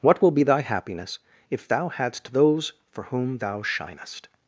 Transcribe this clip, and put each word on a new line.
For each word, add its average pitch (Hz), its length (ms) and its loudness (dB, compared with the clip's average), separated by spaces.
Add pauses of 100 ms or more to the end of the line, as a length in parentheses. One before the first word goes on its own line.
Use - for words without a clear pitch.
What - 200 6
will 180 100 6
be 143 120 2
thy 139 180 4
happiness 95 580 -6 (300)
if - 200 -6
thou 156 220 0
hadst 123 420 -6
those 151 420 2 (200)
for 107 100 -10
whom 127 360 -4
thou 104 220 -6
shinest! - 680 -10 (180)